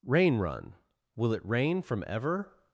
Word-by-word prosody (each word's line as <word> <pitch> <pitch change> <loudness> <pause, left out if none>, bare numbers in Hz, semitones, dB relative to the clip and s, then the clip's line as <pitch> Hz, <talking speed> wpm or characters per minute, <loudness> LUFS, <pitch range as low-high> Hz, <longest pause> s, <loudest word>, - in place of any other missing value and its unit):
"Rain 150 -1 +5
run! 80 -10 -5 0.4
Will 115 0 +1
it 110 - -5
rain 135 - +1
from 120 - -4
ever?" 165 - -3
125 Hz, 155 wpm, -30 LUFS, 110-170 Hz, 0.4 s, Rain